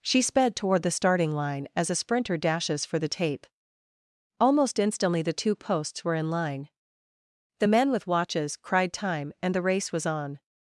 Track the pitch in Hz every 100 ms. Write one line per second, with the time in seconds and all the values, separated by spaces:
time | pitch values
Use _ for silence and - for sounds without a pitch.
0 | - 254 254 269 254 - 196 190 175 -
1 | 185 180 160 151 143 139 139 - 170 175
2 | - 240 240 170 165 160 - 147 - 160
3 | 156 - 165 139 - _ _ _ _ _
4 | _ _ _ _ 240 294 262 - 208 -
5 | 185 170 165 156 220 208 - 170 151 -
6 | 175 160 160 165 156 139 143 _ _ _
7 | _ _ _ _ _ _ 208 220 277 240
8 | - 175 170 170 147 - - 185 185 -
9 | 202 156 143 - 185 185 180 190 - 170
10 | 165 156 143 143 _ _